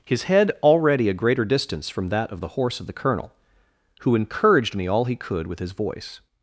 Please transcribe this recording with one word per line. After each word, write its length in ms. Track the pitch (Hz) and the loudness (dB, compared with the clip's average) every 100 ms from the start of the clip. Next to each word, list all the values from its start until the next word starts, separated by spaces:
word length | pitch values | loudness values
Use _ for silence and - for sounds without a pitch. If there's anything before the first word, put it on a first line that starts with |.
His 200 | - 123 | -2 -2
head 280 | - 190 208 - | 2 4 4 4
already 460 | 147 160 156 139 107 | 4 6 4 2 2
a 40 | |
greater 320 | 92 113 127 | 2 2 2
distance 440 | 107 135 - 82 - | 2 0 -2 -8 -6
from 220 | - 92 | -6 -2
that 220 | 104 113 | -2 -4
of 80 | 90 | -8
the 100 | 82 | -8
horse 300 | - 123 - | -4 -4 -4
of 80 | 92 | -12
the 60 | |
colonel, 400 | - 139 101 - _ _ _ _ _ _ _ | -4 -2 -2 -6 _ _ _ _ _ _ _
who 140 | 135 | 0
encouraged 600 | 113 110 - 214 175 110 | 0 0 0 4 4 2
me 120 | 101 90 | -4 -2
all 180 | 104 | 0
he 100 | 120 | 0
could 320 | 127 - 90 85 | -6 -4 -6 -4
with 120 | 85 | -6
his 140 | 90 | -8
voice. 480 | 95 104 - - - _ _ | -6 -6 -6 -14 -18 _ _